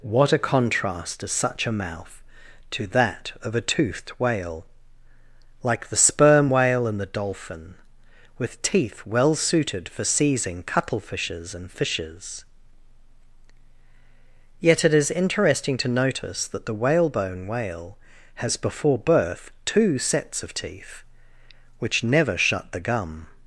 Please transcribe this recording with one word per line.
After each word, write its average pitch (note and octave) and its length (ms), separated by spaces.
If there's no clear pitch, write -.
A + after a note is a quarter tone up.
What B2+ 300
a D3+ 60
contrast G#2 840
is - 80
such - 360
a A#2+ 40
mouth F2+ 520
to G#2+ 160
that A2+ 460
of A2 100
a A#2 80
toothed - 560
whale, F2+ 480
like - 280
the A2 60
Sperm D3 560
Whale B2+ 380
and G#2 140
the G2 40
Dolphin, F#2 720
with - 240
teeth - 440
well B2 300
suited C#3 540
for - 160
seizing A#2 580
cuttlefishes F2+ 920
and F2+ 160
fishes! - 760
Yet E3 240
it D#3 80
is D3 180
interesting E3+ 680
to B2+ 100
notice B2+ 580
that - 180
the A#2 80
whalebone A2 720
whale F#2+ 520
has - 200
before C3 420
birth A#2 540
two G3 340
sets - 440
of - 100
teeth, - 500
which - 260
never B2 320
shut - 340
the F#2 100
gum! E2+ 480